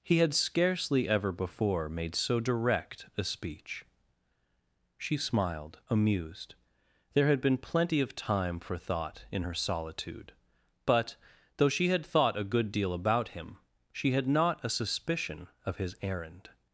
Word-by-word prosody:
He 170 - +4
had 165 -3 +5
scarcely 165 -5 +3
ever 105 -2 +2
before 95 -1 -1
made 85 +1 -5
so 120 +6 +2
direct 120 0 0
a - - 0
speech. - - -6 1.1
She 150 - -2
smiled, 85 - -2
amused. 105 -8 0 0.6
There 145 0 +5
had 145 -3 +4
been 135 -1 +4
plenty 165 +3 +1
of 135 - -3
time 90 -5 -1
for 90 +1 -6
thought 85 -2 -5
in 95 -2 -2
her 90 0 -5
solitude; 80 -2 -4 0.5
but, 115 -1 +3 0.4
though 145 - +6
she 180 +6 +2
had 180 -4 +2
thought 160 - +3
a 105 - -1
good 110 +1 0
deal 100 -3 0
about 110 +6 +1
him, - - -12 0.3
she 140 - 0
had 130 0 +1
not 155 +2 +3
a 120 - -2
suspicion 120 +9 -2 0.2
of - - -4
his 95 -1 -4
errand. 90 -2 -7
110 Hz, 150 wpm, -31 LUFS, 90-140 Hz, 1.1 s, though